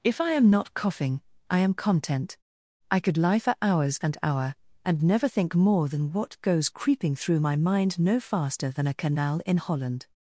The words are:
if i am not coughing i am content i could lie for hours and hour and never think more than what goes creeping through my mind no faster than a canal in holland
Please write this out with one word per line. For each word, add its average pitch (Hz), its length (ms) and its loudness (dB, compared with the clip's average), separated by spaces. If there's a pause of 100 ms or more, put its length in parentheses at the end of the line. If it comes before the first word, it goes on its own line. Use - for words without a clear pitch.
if 233 160 0
i 330 120 0
am 277 180 6
not 202 240 4
coughing 139 480 -4 (300)
i 180 80 2
am 190 160 2
content 160 640 -2 (520)
i 190 100 2
could 160 180 0
lie 175 200 2
for 240 220 -2
hours 160 420 0
and 151 200 -2
hour 139 320 -2 (280)
and 160 200 0
never 208 260 2
think 170 300 -2
more 180 320 4
than 147 240 -4
what 208 280 -8
goes 165 280 0
creeping 170 480 -2
through 165 240 0
my 147 160 0
mind 185 420 0
no 196 220 2
faster 143 500 -2
than 143 160 -4
a 139 80 -2
canal 147 500 -2
in 180 120 0
holland 131 520 -4 (240)